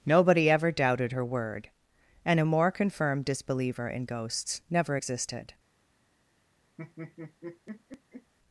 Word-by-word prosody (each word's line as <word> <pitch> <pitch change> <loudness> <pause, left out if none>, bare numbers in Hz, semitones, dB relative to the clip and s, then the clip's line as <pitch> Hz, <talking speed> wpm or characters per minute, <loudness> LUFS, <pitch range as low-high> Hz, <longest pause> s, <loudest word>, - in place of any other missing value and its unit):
Nobody 165 0 +6
ever 155 +2 +4
doubted 125 -5 +1
her 130 -1 -3
word, 110 -4 -6 0.6
and 170 -1 +4
a 155 - +3
more 160 +3 +3
confirmed 155 -9 -2
disbeliever 130 -3 -4
in 125 +2 -6
ghosts 115 -1 -5
never 170 -5 0
existed. 130 -3 -5
135 Hz, 100 wpm, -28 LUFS, 125-160 Hz, 0.6 s, Nobody